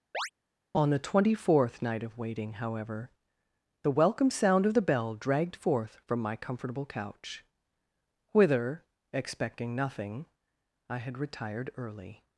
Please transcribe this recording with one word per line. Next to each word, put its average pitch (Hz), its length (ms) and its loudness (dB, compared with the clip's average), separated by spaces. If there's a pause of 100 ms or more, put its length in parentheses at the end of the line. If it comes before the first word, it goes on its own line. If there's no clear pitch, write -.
(760)
On 147 140 4
the 143 80 2
twenty 202 360 4
fourth 143 460 4
night 113 240 -2
of 117 140 -10
waiting, 113 340 -6
however, 110 580 -6 (720)
the 151 80 2
welcome 170 400 4
sound 190 360 4
of 214 80 2
the 233 80 4
bell 117 320 0
dragged 139 440 0
forth 120 540 -2
from 120 140 0
my 110 160 -2
comfortable 127 500 -6
couch, - 580 -10 (920)
whither, 143 500 4 (280)
expecting 120 640 -6
nothing, 123 540 -6 (640)
I 123 80 -4
had 123 180 -10
retired 127 580 -8
early. 107 480 -12 (140)